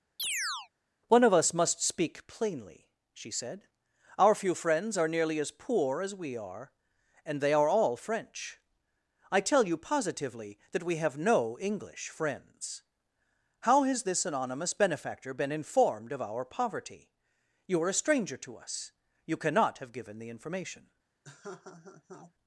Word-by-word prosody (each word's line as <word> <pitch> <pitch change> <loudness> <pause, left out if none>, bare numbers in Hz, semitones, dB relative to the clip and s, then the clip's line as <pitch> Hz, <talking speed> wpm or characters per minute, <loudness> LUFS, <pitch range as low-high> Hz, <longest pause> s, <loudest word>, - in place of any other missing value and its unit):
"One 240 +2 +9
of 230 - +8
us 165 +1 +6
must 170 0 +2
speak 165 -5 0
plainly," 160 - -7 0.2
she - - -13
said. - - -6 0.5
"Our 210 - +8
few 190 -5 -1
friends 165 +7 0
are 160 -1 +2
nearly 160 -1 0
as 150 0 -2
poor 135 0 -1
as 195 +1 -5
we 150 -10 -8
are, 90 - -12 0.5
and 150 -2 -5
they 145 +1 +3
are 150 0 +6
all 210 - +3
French. 225 - -7 0.7
I 190 +1 +5
tell 255 +3 +4
you 165 -1 -1
positively 130 - -4
that 190 - -3
we 175 -1 -2
have 155 -2 -1
no 150 - +2
English 200 +1 -6
friends. - - -6 0.8
How 265 +5 +6
has 265 -3 0
this 180 -1 +1
anonymous 135 +6 -3
benefactor 150 -8 -1
been 140 +1 -3
informed 150 - +1
of 140 - -7
our 120 +5 -5
poverty? 240 - -6 0.6
You 175 -4 +1
are 180 - +1
a 195 - +2
stranger 230 - +1
to - - -14
us - - -8 0.3
you - - -3
cannot - - +2
have 130 -3 -14
given 110 -4 -12
the 115 0 -12
information?" 155 +9 -10
165 Hz, 145 wpm, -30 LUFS, 135-200 Hz, 0.8 s, One